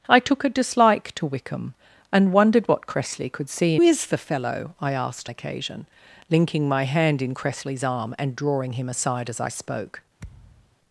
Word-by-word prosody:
I 250 - +10
took 275 +3 0
a 280 - +3
dislike 235 -3 +4
to 160 - -4
Wickham, 125 - -8 0.4
and 195 -1 +5
wondered 215 +2 +6
what - - +2
Cressley 130 -1 -5
could 140 +2 -8
see 170 0 +1
is 335 -4 +5
the 160 - -1
fellow?" 155 +3 -5
I 140 -1 -2
asked 125 -2 -5
occasion, 120 - -9 0.4
linking 160 -2 +2
my 135 -1 +1
hand 150 +1 +2
in 130 0 -3
Cressley's 135 0 -6
arm 125 -3 -3
and 135 -3 -4
drawing 135 -3 -2
him 125 +1 -6
aside 125 0 -2
as 120 - -7
I - - -2
spoke. - - -9
140 Hz, 170 wpm, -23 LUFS, 130-180 Hz, 0.4 s, I